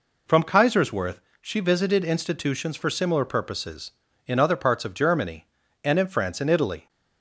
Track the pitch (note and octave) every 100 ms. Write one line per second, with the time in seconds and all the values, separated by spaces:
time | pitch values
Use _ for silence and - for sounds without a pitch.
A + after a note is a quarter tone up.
0 | _ _ - D#3+ - G3 A#3+ G#3+ C#3 G2+
1 | F2+ - _ _ - G#3+ F3 F3 F#3+ G3+
2 | E3 E3 - D#3 D3 C3+ E3 D3+ D#3+ -
3 | F3+ D#3+ B2+ A#2+ - G2 E2+ D2+ - _
4 | _ _ - B2 D3+ F3 C3 A#2 G#2+ F#2
5 | D3+ E3 F#2 D#2+ _ _ _ _ D3 D#3+
6 | F#3 C3 F#2+ - C#3 E3+ A2+ E2 _ _
7 | _ _